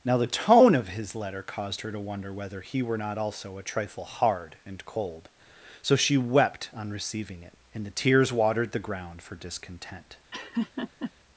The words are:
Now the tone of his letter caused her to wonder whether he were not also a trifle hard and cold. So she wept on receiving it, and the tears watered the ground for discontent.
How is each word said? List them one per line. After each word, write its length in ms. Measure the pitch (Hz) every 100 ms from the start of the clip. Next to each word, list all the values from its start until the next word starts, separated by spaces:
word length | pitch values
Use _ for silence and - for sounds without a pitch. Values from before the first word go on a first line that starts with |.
Now 140 | 123 123
the 100 | 113
tone 460 | - - 233 254
of 160 | 139 98
his 260 | 98 104
letter 280 | 113 101 98
caused 380 | - - 101 -
her 100 | 113
to 80 | 104
wonder 340 | 101 101 98
whether 280 | 98 98 95
he 200 | 92 135
were 160 | 120 113
not 200 | 107 104
also 400 | 107 104 101 95
a 60 |
trifle 420 | - 113 104 -
hard 500 | - - 117 92 82 -
and 180 | - 92
cold. 440 | - 113 95 80 - _ - - - -
So 120 | -
she 220 | 139 - 139
wept 520 | 120 135 107 - -
on 140 | 117 104
receiving 540 | 104 - 110 107 87
it, 100 | 87 _ _
and 120 | 113
the 60 | 101
tears 420 | - 131 131 127
watered 380 | 120 107 113 113
the 80 | 113
ground 420 | 104 95 87 85
for 140 | -
discontent. 840 | 87 90 - - 87 - 92 - - _ - - 233 - - 339 _ 277 _ _